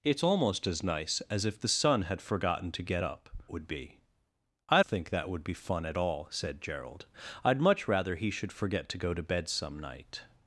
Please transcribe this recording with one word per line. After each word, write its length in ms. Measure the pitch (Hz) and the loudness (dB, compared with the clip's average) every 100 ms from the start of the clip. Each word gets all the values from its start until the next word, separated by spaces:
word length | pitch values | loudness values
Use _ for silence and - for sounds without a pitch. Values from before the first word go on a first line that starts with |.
It's 200 | 147 139 | 2 4
almost 420 | 170 196 120 92 | 4 6 4 4
as 160 | 98 82 | 0 0
nice 400 | 92 78 78 - - | 0 0 0 -4 -2
as 160 | 104 | 0
if 140 | 104 - | 0 0
the 80 | 107 | 0
sun 360 | - 151 127 | 4 4 4
had 180 | 82 95 | 2 -4
forgotten 500 | - 101 90 85 92 | -2 0 2 0 -4
to 120 | - | -6
get 200 | 92 87 | -2 -2
up 260 | 87 - - - - | -2 -6 -12 -12 -8
would 180 | - 78 | -10 -6
be!" 320 | 147 123 - _ _ _ _ _ _ - | -8 -10 -18 _ _ _ _ _ _ 4
"I 120 | 170 | 4
think 280 | 196 98 78 | 6 0 0
that 200 | 90 85 | -2 -2
would 140 | 90 | -4
be 120 | 78 | -4
fun 300 | 87 - 87 | -6 -2 -2
at 120 | 80 82 | 0 0
all," 300 | 90 73 78 | 0 0 -6
said 320 | - 80 69 | -6 -6 -6
Gerald. 460 | - 71 62 67 - - - - | -8 -8 -8 -14 -18 -16 -16 0
"I'd 180 | 123 135 | 2 4
much 280 | 175 196 - | 4 2 2
rather 260 | 98 92 | 2 2
he 140 | 85 107 | -2 -2
should 240 | - 98 | -2 -6
forget 360 | - 101 92 80 | -4 -2 -2 -2
to 100 | 90 | -4
go 140 | 90 | -2
to 100 | 85 | -2
bed 260 | 80 87 80 | 0 -2 -2
some 300 | - 76 73 | -6 -6 -8
night. 440 | 71 65 - - - _ | -10 -12 -14 -16 -16 _